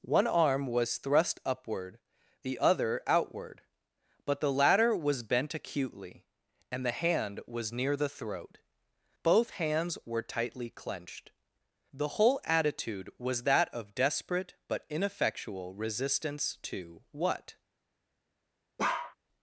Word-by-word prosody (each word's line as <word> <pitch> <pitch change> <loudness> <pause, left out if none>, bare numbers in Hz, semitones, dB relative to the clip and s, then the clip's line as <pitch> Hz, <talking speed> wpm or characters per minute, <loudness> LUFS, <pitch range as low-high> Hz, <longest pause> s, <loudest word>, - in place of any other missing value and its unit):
One 205 - +4
arm 145 - +3
was 120 -1 +1
thrust 145 +5 +3
upward, 110 -6 -4 0.4
the - - -4
other - - +3
outward; - - 0 0.6
but 145 0 0
the 145 -2 +2
latter 195 - +6
was 145 -7 0
bent 125 +6 0
acutely, 140 -4 -6 0.5
and 130 +1 -3
the 125 - +2
hand 165 -8 0
was 115 -2 -4
near 130 +4 0
the 145 0 0
throat. 105 -10 -8 0.6
Both 205 +3 +4
hands 160 +2 0
were 115 0 -3
tightly 120 0 -4
clenched. 90 -2 -9 0.6
The 145 +2 -3
whole 240 +6 +5
attitude 150 - 0
was 125 -1 -1
that 135 - +5
of 110 -4 -8
desperate 180 - 0
but - - -3
ineffectual 150 - -2
resistance 135 +8 -1
to 85 -3 -8
what? - - -3
135 Hz, 115 wpm, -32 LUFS, 115-155 Hz, 0.6 s, latter